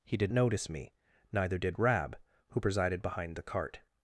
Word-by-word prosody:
He 115 - -2
did 100 +1 +1
notice 120 -8 +3
me, 80 - -9 0.4
neither 95 -1 +1
did 90 -1 -2
Rab, - - +3 0.3
who - - -1
presided 90 -2 +1
behind 85 -4 -4
the 85 - -8
cart. - - -4
95 Hz, 180 wpm, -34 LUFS, 90-105 Hz, 0.4 s, notice